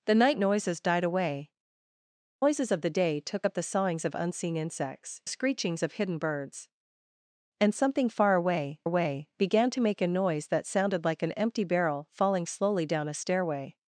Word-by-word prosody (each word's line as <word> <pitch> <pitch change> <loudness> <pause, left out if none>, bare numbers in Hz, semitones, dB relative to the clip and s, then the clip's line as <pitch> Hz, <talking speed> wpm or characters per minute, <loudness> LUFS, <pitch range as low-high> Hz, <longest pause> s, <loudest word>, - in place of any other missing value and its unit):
The 215 - +5
night 255 +6 +6
noises 195 -4 +1
died 175 0 +2
away 165 -5 -1 0.9
noises 280 -3 +2
of 195 -5 +1
the 170 - 0
day 160 -3 +1
took 200 +6 -3
up 200 - +1
the 175 - -2
sawings 180 -2 -1
of 165 - -2
unseen 170 -1 -3
insects, 155 -4 -6
screechings 210 -11 -1
of 165 -2 -1
hidden 190 -5 -2
birds 145 -4 -5 0.9
and 210 0 +5
something 270 +2 +2
far 210 -4 +4
away 170 -5 0
away 160 -4 -1
began 220 +6 +4
to 255 +1 -2
make 210 -4 +1
a 180 - +3
noise 175 -4 0
that 160 - -1
sounded 195 -3 0
like 160 0 0
an 165 - 0
empty 220 +1 -1
barrel 165 -5 0
falling 195 -3 +1
slowly 195 -2 0
down 150 -1 -2
a - - -6
stairway. 160 -4 -2
180 Hz, 175 wpm, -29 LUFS, 160-205 Hz, 0.9 s, night